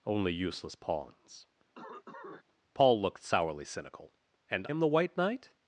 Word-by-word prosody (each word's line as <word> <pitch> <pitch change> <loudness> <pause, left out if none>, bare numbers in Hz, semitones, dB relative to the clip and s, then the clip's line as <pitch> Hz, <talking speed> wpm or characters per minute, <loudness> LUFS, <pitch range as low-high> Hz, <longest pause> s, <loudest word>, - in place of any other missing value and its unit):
"Only 100 -4 0
useless 90 0 -5
pawns." - - -8 1.3
Paul 125 -6 +7
looked - - -3
sourly 80 -4 0
cynical. - - -12 0.4
"And 95 - -2
am 150 +2 -3
the 160 - +5
White 160 +4 +2
Knight?" 200 +9 -1
105 Hz, 125 wpm, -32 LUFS, -, 1.3 s, Paul